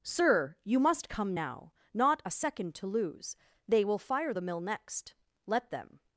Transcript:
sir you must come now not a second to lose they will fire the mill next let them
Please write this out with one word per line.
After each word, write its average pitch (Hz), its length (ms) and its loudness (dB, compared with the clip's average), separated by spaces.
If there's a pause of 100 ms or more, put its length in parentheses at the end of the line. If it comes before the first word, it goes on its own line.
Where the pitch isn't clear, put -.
sir 185 600 4
you 240 160 2
must 311 300 2
come 196 260 -2
now 160 400 -6 (200)
not 269 320 2
a 180 60 -6
second 202 440 -4
to - 120 -8
lose 196 480 -4 (320)
they 208 180 4
will 202 140 0
fire 277 340 -4
the 185 100 -4
mill 175 200 -4
next - 520 -8 (320)
let 233 240 -2
them 135 300 -10 (160)